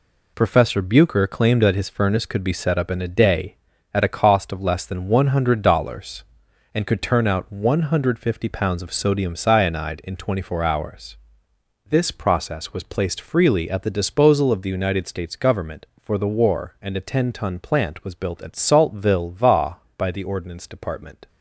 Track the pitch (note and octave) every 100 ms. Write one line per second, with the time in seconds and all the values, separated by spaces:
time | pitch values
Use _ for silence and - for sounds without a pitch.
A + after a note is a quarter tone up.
0 | _ _ _ - A2 B2 A#2 G#2 F#2 B2
1 | E3 G2+ F#2+ - A#2 A#2+ G#2+ F#2 G2 -
2 | G2+ A2 - G#2+ F#2+ - - F2 E2+ F2+
3 | F2+ F2 G#2+ F2 - _ _ _ _ G#2
4 | G2+ - G#2+ G2 - F#2 F#2+ F2 - F#2
5 | F#2 A#2 C#3 C3+ B2 A#2 G2 E2+ C#2+ -
6 | - - - _ _ _ _ G#2+ G2+ G#2
7 | - A#2+ A2+ F#2 - G2+ A2 D#3 D3+ D#3
8 | C3 A#2+ A#2 - A2 - G2 F2 F2+ -
9 | G2+ G2 F#2 E2+ - A2+ F#2 D#2+ D#2 D#2+
10 | - F#2 - F#2+ F2+ F2 E2 D#2 D#2 -
11 | - - _ _ _ _ _ _ _ D#3
12 | F3 - - E2+ - D#2+ - F#2+ - -
13 | F#2+ - - E3 F3 F#2+ E2 F#2 A2 G2+
14 | G2 - D3+ C#3+ C3+ G#2 F#2+ F#2 F#2+ F#2+
15 | F2+ - E2+ - C3 A2 D#2+ D2+ - _
16 | - G#2 G2+ G#2+ A2+ D#2+ - _ G2 F#2+
17 | - C3+ B2 - G2+ F2+ - D3+ F2+ E2
18 | G2 F2 F2+ D#2+ E2 - - D3 D#3+ G2+
19 | G2+ F#2 E2+ F2+ B2 F#2 D2 F2 _ -
20 | F#2+ F#2 F#2 G2 F2+ E2+ - F#2 - D#2+
21 | D#2 - - _